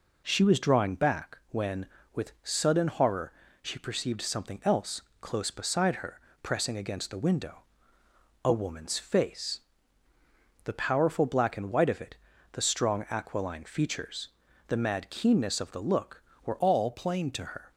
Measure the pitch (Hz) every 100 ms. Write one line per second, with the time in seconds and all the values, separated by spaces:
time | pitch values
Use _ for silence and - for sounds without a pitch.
0 | _ _ - - 196 156 - 127 101 92
1 | 147 85 - - _ 113 101 95 95 -
2 | _ - 107 _ - - 156 160 170 -
3 | 127 95 80 - - _ - - - -
4 | 131 110 - 113 - 98 196 147 - -
5 | _ _ - 110 - - - 180 185 143
6 | - - _ _ - 117 - 110 101 95
7 | - 98 147 170 78 - _ _ _ _
8 | _ _ _ _ 127 113 95 80 78 -
9 | - 196 98 - - - _ _ _ _
10 | _ _ _ _ _ _ - - - 131
11 | 160 - 139 131 117 - 101 120 160 -
12 | - - _ _ _ - - - 117 101
13 | 107 110 - 104 92 82 80 - 151 -
14 | - - - _ _ _ - 117 117 98
15 | - - 226 214 107 - 92 90 117 170
16 | - - _ _ - - 185 143 110 -
17 | 180 180 156 - 92 - -